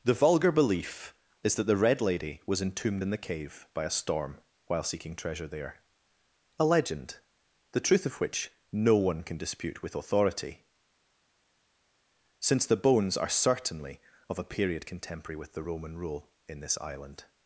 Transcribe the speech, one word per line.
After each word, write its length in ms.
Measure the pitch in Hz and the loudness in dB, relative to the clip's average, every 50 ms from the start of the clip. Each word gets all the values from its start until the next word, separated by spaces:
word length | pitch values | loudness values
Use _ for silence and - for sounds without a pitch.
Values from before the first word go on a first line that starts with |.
| _ | _
The 120 | 120 120 | 2 4
vulgar 360 | - 143 156 175 160 165 180 | 6 6 6 6 6 4 4
belief 600 | 151 147 143 113 95 85 80 - - - - - _ _ _ _ _ _ | 6 6 4 4 4 0 -2 -8 -12 -14 -16 -18 _ _ _ _ _ _
is 140 | - 107 - | -2 0 0
that 100 | - 104 | 2 2
the 100 | 107 104 | 4 4
Red 240 | 98 104 113 139 139 | 6 6 4 4 4
Lady 400 | 117 98 90 87 78 76 71 - _ | 2 0 0 0 -4 -8 -10 -8 _
was 160 | - 98 92 | -2 0 0
entombed 400 | 95 95 92 - - 110 101 95 | 0 -2 -4 -2 -2 -2 -2 0
in 120 | 95 98 | -2 -2
the 140 | 104 104 - | -4 -4 -4
cave 400 | - 87 78 76 71 - - - _ | -6 -6 -6 -6 -10 -12 -20 -20 _
by 140 | _ 78 78 | _ -4 -4
a 40 | 78 | -2
storm 520 | - - - - 82 78 73 71 71 - _ _ _ _ _ | -4 -4 -2 -2 -2 -2 -2 -6 -10 -14 _ _ _ _ _
while 180 | _ 87 82 78 | _ -2 -2 -2
seeking 320 | - - 82 - 80 82 | -4 -8 -8 -10 -12 -12
treasure 320 | - - 85 80 80 82 73 | -8 -8 -8 -6 -6 -8 -10
there 340 | 78 76 71 67 - _ _ _ _ _ _ _ _ _ _ _ _ _ _ _ _ - | -8 -10 -10 -10 -12 _ _ _ _ _ _ _ _ _ _ _ _ _ _ _ _ 0
a 60 | 156 | 2
legend 540 | 156 170 165 - - 80 73 64 - - - _ _ _ _ _ _ _ _ _ _ | 4 4 4 2 0 -6 -8 -8 -14 -16 -18 _ _ _ _ _ _ _ _ _ _
the 80 | - 123 | -4 -2
truth 240 | - - 190 196 - | 4 4 4 4 4
of 160 | 135 - - | -2 -4 -4
which 320 | - - - - - - _ _ _ _ | -4 -4 -4 -6 -8 -8 _ _ _ _
no 240 | - 104 110 117 110 | -2 2 6 6 6
one 260 | 104 95 92 82 80 | 6 6 2 0 -2
can 160 | 82 - 85 78 | -6 -8 -8 -8
dispute 440 | 82 - - - - 82 - - | -6 -8 -8 -6 -8 -8 -8 -8
with 140 | - 80 - | -10 -6 -6
authority, 680 | 76 - - 101 101 101 95 - - - 71 - _ _ _ _ _ _ _ _ _ _ _ _ _ _ _ _ _ _ _ _ _ _ _ _ _ _ _ _ _ _ _ _ _ _ _ _ _ | -8 -4 0 2 4 4 4 0 -2 -10 -10 -12 _ _ _ _ _ _ _ _ _ _ _ _ _ _ _ _ _ _ _ _ _ _ _ _ _ _ _ _ _ _ _ _ _ _ _ _ _
since 260 | - - 139 127 - | 0 0 0 0 4
the 160 | - 113 101 | 2 2 4
bones 340 | - 135 131 110 101 95 90 | 6 4 4 4 4 2 0
are 120 | - - - | -2 -2 0
certainly 720 | - - - 135 123 - - - 85 78 73 69 71 - _ _ _ _ _ - | 0 2 2 2 2 0 -2 -8 -8 -8 -10 -12 -12 -14 _ _ _ _ _ -8
of 120 | 92 - | -6 -6
a 100 | 92 _ | -6 _
period 360 | - - 101 92 85 78 - | -2 -2 0 0 0 -4 -6
contemporary 500 | - 92 87 - - 85 80 - - 80 | -10 -12 -12 -10 -10 -10 -10 -10 -10 -10
with 160 | 76 76 - | -10 -10 -10
the 100 | _ 82 | _ -8
Roman 380 | 80 85 82 80 80 80 80 85 | -6 -6 -6 -6 -8 -10 -10 -8
rule 320 | 90 80 76 73 - _ _ _ _ - | -6 -6 -6 -8 -10 _ _ _ _ -14
in 120 | 78 73 | -14 -12
this 180 | 71 71 - - | -6 -8 -8 -6
island. 440 | - 76 71 69 71 69 71 - - _ _ _ _ | -6 -10 -10 -12 -12 -16 -16 -20 -20 _ _ _ _